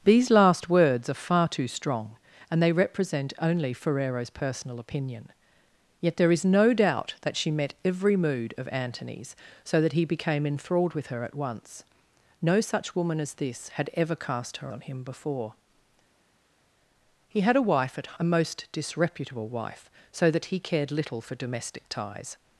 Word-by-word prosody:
These 235 +5 +7
last 195 -5 +8
words 145 -8 +5
are 135 - -8
far 175 -1 +5
too 140 -4 -3
strong, 110 -2 -5 0.3
and 165 0 +2
they 170 0 +6
represent 170 -5 0
only 165 -5 0
Ferrero's 130 -3 -2
personal 130 -3 -6
opinion; 130 -2 -8 0.7
yet 170 -1 -1
there 170 -2 +6
is 170 -2 +3
no 200 +5 +7
doubt 215 -8 +2
that 150 - -3
she 160 - +1
met 145 -2 -2
every 190 +2 +3
mood 135 -10 -1
of 130 - -8
Antony's 125 - -7 0.3
so 165 - +2
that 160 -1 +2
he 170 +2 +3
became 150 -2 -1
enthralled 170 +4 0
with 150 -4 -5
her 120 -2 -6
at 120 - -9
once. 135 -7 -8 0.6
No 175 +6 +4
such 215 -2 -3
woman 170 -3 -1
as 150 -2 -5
this 130 -4 -6
had 145 - -3
ever 165 -1 0
cast 120 -4 -6
her - - -11
on - - -12
him 130 -3 -10
before. 130 -3 -7 1.7
He 210 -1 0
had 245 +6 +5
a 275 - +6
wife 140 - +2
at - - -11
a 170 - -1
most 170 -1 +1
disreputable 145 -7 -3
wife 115 -1 -9 0.2
so 170 - +4
that 165 +1 -1
he 190 -1 -3
cared 150 -4 -2
little 145 -6 -3
for 120 - -10
domestic 120 -2 -8
ties. - - -8
155 Hz, 170 wpm, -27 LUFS, 130-175 Hz, 1.7 s, last